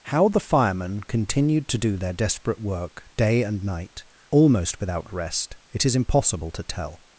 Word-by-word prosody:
How 165 +8 +4
the 210 0 +2
firemen 100 - 0
continued 140 +8 0
to 125 - +1
do 110 -3 0
their 90 -1 -5
desperate 110 +3 -2
work, 95 -6 -7
day 115 +2 +3
and 105 -3 -5
night, 95 -2 -7 0.3
almost 135 - +5
without 90 -5 -6
rest, - - -4
it - - +1
is 130 -1 +3
impossible 125 - +2
to - - -9
tell. - - -8
110 Hz, 165 wpm, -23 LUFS, 95-135 Hz, 0.3 s, almost